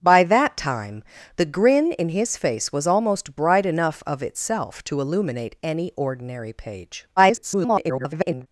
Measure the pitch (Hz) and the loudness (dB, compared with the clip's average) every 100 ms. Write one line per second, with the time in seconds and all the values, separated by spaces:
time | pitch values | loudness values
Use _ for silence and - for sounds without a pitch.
0 | 175 180 175 220 285 - 147 120 104 107 | 8 8 8 4 4 -2 -4 -4 -6 -12
1 | - - - - 165 143 233 277 320 - | -16 -20 -12 -4 -2 4 4 4 2 -2
2 | 170 180 226 - 151 113 - 143 160 196 | -2 -2 -2 -2 -2 -2 -4 -2 0 2
3 | 226 202 - 143 160 190 190 160 165 - | 2 -2 -6 -2 2 2 2 0 -2 -4
4 | - 139 135 - - 220 113 - - 143 | -8 -6 -6 -8 -6 -6 -6 -10 -6 -4
5 | 139 180 185 120 113 - 165 160 175 - | -2 -2 -2 -6 -10 -8 -6 -4 -6 -4
6 | 139 127 123 123 113 - 113 98 87 - | -6 -4 -10 -10 -10 -12 -12 -12 -14 -18
7 | _ - 190 233 - 196 175 214 165 131 | _ 4 4 4 -4 -2 0 0 0 -4
8 | 139 156 - 127 127 | -6 -4 -2 -4 -8